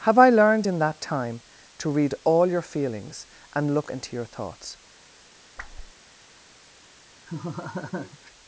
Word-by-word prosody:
Have 220 +2 +4
I 255 0 +11
learned 215 -1 +6
in 185 -4 -1
that 155 0 -1
time 120 -6 -5 0.4
to 160 - -4
read 145 -1 +1
all 165 +2 +5
your 175 -1 -1
feelings 135 -11 -7 0.3
and 145 0 -1
look 150 -1 -2
into 130 -1 -9
your 120 -1 -6
thoughts? - - -12
155 Hz, 115 wpm, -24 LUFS, 135-180 Hz, 0.4 s, I